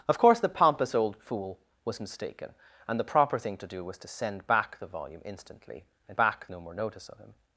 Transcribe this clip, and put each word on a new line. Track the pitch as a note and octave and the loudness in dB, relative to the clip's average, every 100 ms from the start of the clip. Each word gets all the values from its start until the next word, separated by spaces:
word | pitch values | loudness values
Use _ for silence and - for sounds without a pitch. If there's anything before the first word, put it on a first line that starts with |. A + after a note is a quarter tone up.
| - | 0
Of | C#3+ | 8
course | A#3 A#3 | 8 8
the | - | 2
pompous | - E3 C#3+ B2+ | 4 4 4 0
old | A#2+ G#2+ G2+ | 2 0 -4
fool | - A2 F#2+ F2+ _ _ | -8 -6 -6 -12 _ _
was | - A2+ | -8 -8
mistaken, | G2+ - G2 - - _ - _ - | -10 -8 -10 -10 -16 _ -20 _ -6
and | A2+ | -4
the | |
proper | A2+ D#3 C#3+ B2 | 2 4 4 0
thing | A2 F#2+ | -4 -8
to | F#2 | -8
do | F#2 | -8
was | F2 - | -8 -12
to | - | -14
send | - A2 G2 - | -6 -6 -6 0
back | A2+ - - | 0 0 -12
the | F#2 | -10
volume | F2 C#2 E2 | -10 -10 -12
instantly | G2+ F#2+ - D#2 - A#1+ _ _ - | -14 -14 -16 -20 -16 -18 _ _ -8
and | |
back | F#2 A2 - - | 2 2 0 -14
no | F2+ | -14
more | E2+ | -10
notice | F2+ A2 G2 - | -6 -6 -8 -18
of | - | -20
him. | G#2 - _ | -20 -20 _